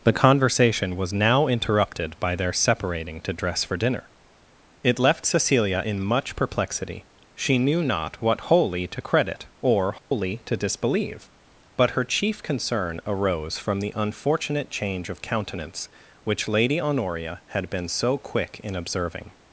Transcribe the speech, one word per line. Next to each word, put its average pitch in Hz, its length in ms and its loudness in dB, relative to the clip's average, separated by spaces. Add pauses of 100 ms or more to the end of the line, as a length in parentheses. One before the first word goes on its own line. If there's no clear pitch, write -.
The 113 100 4
conversation 123 800 4
was 92 180 -2
now 113 320 4
interrupted 104 720 0
by 90 160 0
their 90 180 -2
separating 82 680 -2
to 95 120 -4
dress 85 300 -2
for 92 140 -4
dinner. 113 320 -2 (760)
It 123 140 4
left 135 300 2
Cecilia 110 560 2
in 101 180 -2
much 113 360 -2
perplexity; - 680 -4 (300)
she 131 240 2
knew 147 240 2
not 85 400 -2
what 113 240 2
wholly 92 400 4
to - 140 -8
credit, - 460 0 (140)
or 104 300 4
wholly 101 540 -4
to 120 100 -2
disbelieve; 120 760 -4 (460)
but 123 160 4
her 127 140 -2
chief - 380 -2
concern 98 640 -2
arose 95 520 0
from 98 220 -2
the 101 160 -4
unfortunate 143 760 -2
change 95 380 -4
of 90 120 -10
countenance 92 680 -6 (340)
which 107 240 -2
Lady 117 340 2
Honoria 87 680 -4
had 92 220 -4
been 90 200 -4
so 127 280 0
quick - 460 -4
in 98 140 -6
observing. 87 560 -6 (200)